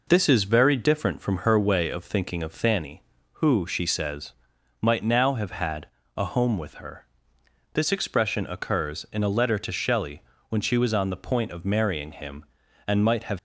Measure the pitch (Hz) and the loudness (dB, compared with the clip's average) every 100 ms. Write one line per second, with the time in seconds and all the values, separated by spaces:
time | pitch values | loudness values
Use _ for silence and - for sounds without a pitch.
0 | _ 180 170 117 98 113 139 139 127 151 | _ 4 6 4 4 4 6 4 2 2
1 | 101 78 - 92 117 110 101 92 82 85 | 0 -2 -4 0 4 4 4 2 0 -4
2 | - 101 92 87 80 - 117 101 73 78 | -2 -2 -2 -4 -6 -2 0 0 -4 -14
3 | _ _ _ _ 156 117 82 - 87 - | _ _ _ _ 2 2 0 -4 -4 -2
4 | 76 73 - _ _ _ _ _ 113 113 | -4 -6 -12 _ _ _ _ _ 0 0
5 | 110 120 131 127 101 - 85 78 - _ | 2 2 2 0 -4 -4 -4 -6 -10 _
6 | _ - 95 123 123 101 73 - - 78 | _ -6 -2 0 0 0 -6 -12 -14 -16
7 | _ _ _ _ _ _ _ - 156 190 | _ _ _ _ _ _ _ -4 -2 -2
8 | - 120 110 - 92 90 - 98 73 78 | 0 0 0 -2 -4 -8 -2 -2 -2 -8
9 | - 107 104 101 123 104 - 87 - 117 | -8 -2 0 0 0 0 -2 -6 -2 -2
10 | 76 73 _ _ _ 110 - 123 120 107 | -2 -10 _ _ _ -4 0 0 2 2
11 | 98 92 - 123 113 85 95 104 107 80 | 0 -4 -4 -2 -2 -4 0 0 0 -2
12 | 73 - 73 71 - _ _ _ - 104 | -6 -10 -12 -12 -16 _ _ _ -2 2
13 | 107 117 - 98 | 2 0 -2 -6